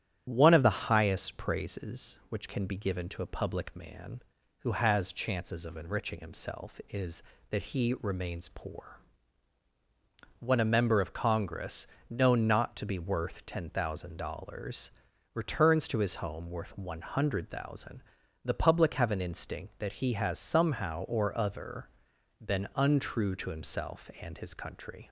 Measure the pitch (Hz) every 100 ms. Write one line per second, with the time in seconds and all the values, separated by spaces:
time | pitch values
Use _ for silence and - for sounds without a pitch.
0 | _ _ - 117 156 165 123 - - 110
1 | 104 95 - - - 85 87 - 107 123
2 | - - _ 110 - - 92 98 98 90
3 | 87 - 92 - 98 92 - 90 82 80
4 | 92 117 - _ _ _ 127 101 113 104
5 | 92 - - 92 - 82 82 80 82 101
6 | - 85 82 - - - - - - 101
7 | 90 - - - _ 104 - 135 120 127
8 | 104 92 90 85 - - - 82 - -
9 | _ _ _ _ _ _ _ _ _ _
10 | _ _ - _ 120 123 110 113 120 107
11 | 92 - 117 110 98 - - - - -
12 | - 120 131 123 110 110 - - 104 92
13 | 85 90 82 - - 107 80 - 82 80
14 | 85 82 78 78 - - - - - -
15 | _ _ _ 117 - - 160 160 - 113
16 | 101 - 82 78 85 85 82 - 92 82
17 | - - 147 104 - - - - - -
18 | - _ _ _ 127 120 165 165 156 -
19 | 117 98 90 85 - 80 90 _ 104 -
20 | 131 104 101 85 - 165 170 131 90 80
21 | - 117 101 - 104 - 80 82 - _
22 | _ _ _ _ 107 95 98 - 139 147
23 | - - 101 95 - 80 - - 78 78
24 | - - 85 82 90 - - - - -
25 | -